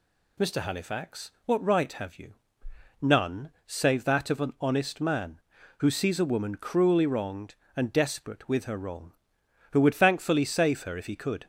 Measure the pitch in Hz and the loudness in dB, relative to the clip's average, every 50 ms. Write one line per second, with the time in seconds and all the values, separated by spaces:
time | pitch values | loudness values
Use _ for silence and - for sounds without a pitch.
0 | _ _ _ _ _ _ _ - 196 180 - 127 85 98 90 90 87 - 107 120 | _ _ _ _ _ _ _ -4 -2 -2 -2 -4 -6 -4 -6 -8 -6 -6 -8 -8
1 | 170 _ - - - - _ _ _ - 233 220 202 190 202 180 139 - - - | -8 _ -16 -18 -18 -18 _ _ _ 0 0 0 2 2 2 2 2 -2 -6 -10
2 | 104 90 - - - - - _ _ _ _ _ - - - - - - _ _ | -10 -10 -10 -16 -18 -18 -20 _ _ _ _ _ -12 -12 -12 -12 -20 -20 _ _
3 | 147 139 143 123 92 87 90 101 135 160 _ _ _ - - - - 139 131 127 | 4 4 6 6 4 0 -6 -10 -12 -14 _ _ _ -14 -6 0 2 2 2 2
4 | - 135 135 143 139 - 147 131 139 127 - _ 139 135 131 139 139 - - - | 0 0 0 0 0 -2 -4 -2 -2 -8 -6 _ -4 -2 0 -2 -2 -4 -6 -4
5 | 151 160 156 120 95 85 82 - _ _ _ _ - - _ _ 139 147 139 - | -4 -2 -2 -4 -6 -8 -12 -18 _ _ _ _ -20 -20 _ _ 0 0 2 2
6 | - 196 180 160 180 143 123 110 104 104 101 - - - - 175 180 180 180 170 | 0 0 2 0 0 0 0 -2 -2 -4 -6 -8 -10 -2 2 4 4 4 4 4
7 | 160 147 131 113 101 98 95 98 104 101 - _ _ _ _ 139 127 113 - 151 | 4 2 2 0 -2 -2 -6 -8 -12 -14 -16 _ _ _ _ -4 -2 2 2 0
8 | 151 139 - - _ 110 104 _ - - 131 127 - - 110 98 95 98 87 82 | 0 0 -4 -10 _ -12 -14 _ -4 -2 -2 -2 -2 -4 -8 -6 -6 -8 -10 -10
9 | 85 85 _ _ _ _ _ _ _ _ _ _ _ _ - 143 139 147 139 - | -14 -18 _ _ _ _ _ _ _ _ _ _ _ _ 2 6 6 6 6 6
10 | 190 185 185 - - - 165 147 143 - - - 165 156 143 - - 95 87 90 | 6 6 6 2 -2 0 0 0 0 0 0 2 2 2 0 -2 -6 -8 -8 -8
11 | - - 104 - - 143 110 87 - | -8 -8 -10 -6 -6 -6 -6 -4 -6